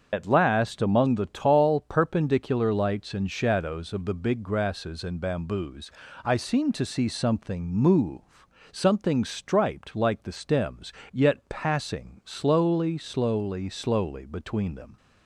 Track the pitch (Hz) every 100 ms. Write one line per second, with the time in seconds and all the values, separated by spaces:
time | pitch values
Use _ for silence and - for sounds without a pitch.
0 | _ 98 87 143 170 110 113 - 104 107
1 | 135 113 98 - 143 147 151 151 _ -
2 | 160 170 147 131 - 123 113 104 101 101
3 | - 101 95 - 120 101 80 80 82 104
4 | 90 87 107 120 98 107 101 92 87 82
5 | 92 87 92 87 82 101 78 65 - -
6 | - - 123 123 - 254 311 - 127 -
7 | 117 - 120 110 - 90 87 92 147 185
8 | 90 65 _ _ _ _ - - 190 202
9 | 180 139 107 - - 196 160 69 - 113
10 | 113 107 - - - 147 80 62 - -
11 | - 127 143 - _ - 156 151 - 80
12 | 62 - - - 139 160 170 170 165 160
13 | - - 120 110 101 92 95 - - 131
14 | 85 67 67 82 - 107 98 73 69 -
15 | _ _